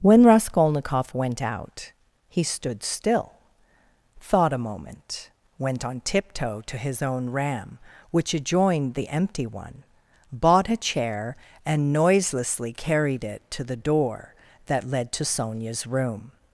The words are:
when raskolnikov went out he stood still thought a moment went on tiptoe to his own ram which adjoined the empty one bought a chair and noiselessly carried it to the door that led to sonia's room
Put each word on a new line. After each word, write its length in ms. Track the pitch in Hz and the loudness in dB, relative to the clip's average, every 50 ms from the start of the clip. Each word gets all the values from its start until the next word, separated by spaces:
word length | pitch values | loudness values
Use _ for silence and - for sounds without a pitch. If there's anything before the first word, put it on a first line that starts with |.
when 220 | - 196 214 240 247 | 8 10 10 10 10
raskolnikov 880 | 233 220 226 - - - 175 160 156 151 143 - - 147 131 131 - - | 10 8 8 4 2 2 4 4 4 2 -2 -2 -2 -2 -2 -2 -2 -4
went 300 | 127 131 127 120 - | -4 -4 -4 -4 -4
out 500 | 127 110 117 98 - - _ - - - _ _ _ _ _ _ _ | -4 -6 -6 -8 -10 -14 _ -16 -18 -18 _ _ _ _ _ _ _
he 160 | _ - 180 | _ -2 -2
stood 400 | 165 - - - - 135 117 101 | -2 -2 -4 -6 -6 -8 -8 -6
still 500 | - - - - - 208 233 196 - - - _ _ _ _ _ _ _ _ _ _ _ _ _ _ _ _ - | -8 -8 -8 -2 0 0 0 0 -2 -6 -16 _ _ _ _ _ _ _ _ _ _ _ _ _ _ _ _ -20
thought 360 | - - - 190 170 156 135 | -2 0 2 4 4 2 0
a 20 | |
moment 720 | 123 117 110 104 90 73 - - - _ - - - - - _ _ _ _ _ - | -2 -4 -6 -8 -10 -12 -14 -18 -20 _ -14 -14 -14 -14 -18 _ _ _ _ _ -6
went 280 | 131 135 131 123 - | -4 -4 -4 -4 -6
on 180 | 123 127 123 | -8 -8 -8
tiptoe 600 | - - - 196 - - - - 139 117 107 107 110 - | -6 -2 -2 -2 -2 -2 -6 -6 -4 -4 -6 -8 -10 -10
to 100 | - 117 | -10 -6
his 240 | 117 143 131 120 | -6 -6 -4 -4
own 280 | 147 131 131 127 127 123 | -2 -2 -2 -2 -4 -4
ram 500 | 123 139 139 143 135 110 92 - - - - - - - - _ | -2 -2 -2 -2 -4 -6 -8 -12 -16 -18 -20 -20 -20 -20 -14 _
which 200 | - 170 160 - | -2 -2 0 0
adjoined 600 | - 156 131 - 170 180 190 196 175 151 143 127 120 | -4 -4 -2 0 2 2 4 4 2 2 0 -2 -2
the 140 | 139 127 - | -4 -6 -4
empty 400 | 139 156 185 196 - - 127 110 | -2 -2 -2 -2 -2 -6 -6 -6
one 340 | 113 101 - - - 143 - _ _ _ _ _ _ _ _ _ 131 | -8 -12 -14 -14 -18 -20 -20 _ _ _ _ _ _ _ _ _ -6
bought 360 | 117 160 165 175 185 190 214 | 2 4 6 6 6 4 2
a 60 | 233 | -2
chair 640 | 226 - - - 147 120 117 107 104 107 117 139 - - - - - _ | -2 -2 -4 -2 -2 -2 -2 -4 -4 -6 -8 -8 -12 -18 -20 -20 -10 _
and 280 | - 151 151 147 143 143 | -2 0 2 2 2 4
noiselessly 800 | 151 160 180 190 196 185 - - 127 123 - - - 120 117 117 | 4 6 6 6 4 2 0 -2 -2 -2 -4 -4 -6 -6 -8 -8
carried 500 | - - 156 160 151 151 143 135 120 120 | -8 -2 0 0 2 2 0 -2 -4 -6
it 200 | 107 104 - _ _ | -10 -12 -14 _ _
to 120 | - - 131 | -8 -8 -6
the 140 | 123 127 | -6 -8
door 580 | 117 - 151 151 156 143 117 104 104 - - - _ - - - _ - | -4 -2 0 2 2 2 0 -2 -8 -14 -20 -20 _ -20 -20 -20 _ -6
that 220 | - 143 127 104 123 | -2 -2 -2 -2 -2
led 240 | 135 127 120 117 - | -4 -4 -4 -6 -6
to 100 | - 156 | -6 -4
sonia's 640 | - - - 117 113 110 113 113 113 113 110 - | -4 -2 -4 -4 -4 -6 -6 -8 -8 -8 -8 -8
room 460 | 117 123 135 131 120 110 101 - - _ _ _ _ | -4 -2 -2 -2 -2 -4 -8 -12 -18 _ _ _ _